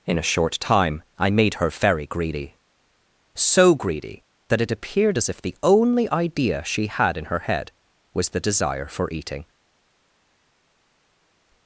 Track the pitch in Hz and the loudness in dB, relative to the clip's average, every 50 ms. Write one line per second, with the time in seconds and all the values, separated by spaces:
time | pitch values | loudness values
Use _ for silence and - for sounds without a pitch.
0 | _ - 90 82 80 - - 90 82 80 - - - - 113 101 92 82 76 80 | _ -2 -2 -2 -2 0 0 0 0 0 -2 -6 -2 2 2 2 2 0 -2 -6
1 | - _ _ - - 98 101 110 113 101 - - 87 78 - - - 104 90 76 | -10 _ _ -2 0 2 2 2 2 2 0 0 -2 -2 0 0 2 2 2 0
2 | 76 - - 87 85 80 76 73 71 69 _ _ _ _ _ _ _ _ _ _ | -4 -8 -4 -4 -4 -4 -4 -6 -8 -10 _ _ _ _ _ _ _ _ _ _
3 | _ _ _ _ _ _ _ - - - - 190 185 180 165 127 - 95 78 73 | _ _ _ _ _ _ _ -2 0 2 4 6 6 6 6 4 0 -4 -4 -4
4 | - 55 - - _ _ _ _ _ _ 113 110 117 110 113 - - - - 196 | -8 -12 -16 -18 _ _ _ _ _ _ 0 0 2 -2 -4 -6 -6 -4 0 2
5 | 214 214 190 - - - 92 - - 92 - _ - 165 190 214 233 240 240 247 | 2 2 2 0 -2 -2 -4 -6 -8 -8 -6 _ 4 6 6 6 6 4 2 0
6 | 233 - 147 165 175 170 - - 135 104 80 71 - - - - 107 104 - - | 0 0 0 -2 -2 -2 0 0 0 0 0 -2 -4 -6 -4 -4 -4 -4 0 0
7 | 120 92 82 82 78 - 87 87 - - 98 71 - - _ _ _ _ _ _ | 0 0 0 -4 -6 -4 -4 -4 -2 -2 -4 -4 -4 -10 _ _ _ _ _ _
8 | _ _ _ - 90 - - 95 - 107 98 - 92 71 69 67 69 73 - - | _ _ _ -2 -2 -2 -2 -2 -2 0 0 0 -2 -2 -4 -6 -8 -8 -4 -6
9 | 90 - 82 78 - - 71 71 71 _ _ _ _ _ _ _ _ _ _ _ | -4 -4 -4 -8 -8 -8 -10 -10 -12 _ _ _ _ _ _ _ _ _ _ _
10 | _ _ _ _ _ _ _ _ _ _ _ _ _ _ _ _ _ _ _ _ | _ _ _ _ _ _ _ _ _ _ _ _ _ _ _ _ _ _ _ _
11 | _ _ _ _ _ _ _ _ _ _ _ _ _ | _ _ _ _ _ _ _ _ _ _ _ _ _